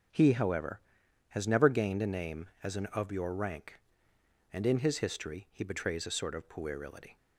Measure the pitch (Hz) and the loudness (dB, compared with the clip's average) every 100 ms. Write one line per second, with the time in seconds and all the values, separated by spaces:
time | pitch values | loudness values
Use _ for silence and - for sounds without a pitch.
0 | _ - 151 123 101 85 76 - _ _ | _ 6 6 6 2 0 -4 -10 _ _
1 | _ _ _ 107 104 113 143 120 104 95 | _ _ _ -4 2 6 6 6 0 0
2 | 104 92 85 78 85 _ 101 98 98 110 | -2 -2 -6 -8 -12 _ -6 -4 -4 -4
3 | 98 98 87 92 101 78 - - _ _ | -4 -4 -4 -2 -4 -6 -12 -20 _ _
4 | _ _ _ _ _ 90 110 127 - - | _ _ _ _ _ -2 2 2 2 0
5 | 92 - 78 82 - - 98 92 98 82 | -4 -4 -8 -10 -12 -8 -2 0 0 -2
6 | 90 - 87 82 - - 78 71 71 - | -4 -4 -2 -6 -8 -6 -6 -6 -8 -12
7 | - - _ | -18 -20 _